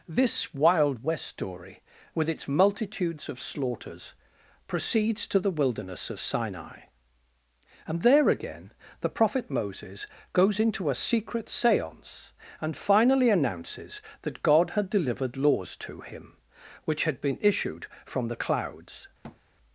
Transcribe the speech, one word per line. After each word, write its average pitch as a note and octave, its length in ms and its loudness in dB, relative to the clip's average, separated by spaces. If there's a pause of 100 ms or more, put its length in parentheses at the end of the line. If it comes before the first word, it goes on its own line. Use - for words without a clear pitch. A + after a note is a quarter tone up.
This A3 440 0
Wild D3 520 4
West D3+ 240 -2
story, F#2 580 -10 (320)
with D#3+ 140 0
its - 180 -6
multitudes F3 800 0
of C3 120 -8
slaughters, - 720 -6 (540)
proceeds G#3+ 580 0
to F#3+ 140 2
the G3 100 0
wilderness A#2 580 -2
of G#2+ 120 -6
Sinai; G2+ 640 -4 (1000)
and E3 180 -4
there C4 260 6
again, E2+ 440 -4 (280)
the E3 80 -2
Prophet A#3 420 0
Moses G2+ 560 -4 (260)
goes G3 280 4
into G#3 280 2
a B2+ 60 2
secret - 540 -2
seance - 840 -2 (280)
and D#3+ 160 -4
finally B3 520 4
announces F#2+ 720 0 (200)
that - 220 -6
God E3 280 4
had G3+ 180 -2
delivered C3 480 0
laws C3+ 400 2
to - 240 -10
him, - 360 -14 (480)
which D#3 180 -2
had D3 180 -2
been C#3 200 0
issued G#2 460 0 (180)
from A#2 240 -2
the A#2 80 -4
clouds. F2 720 -4 (680)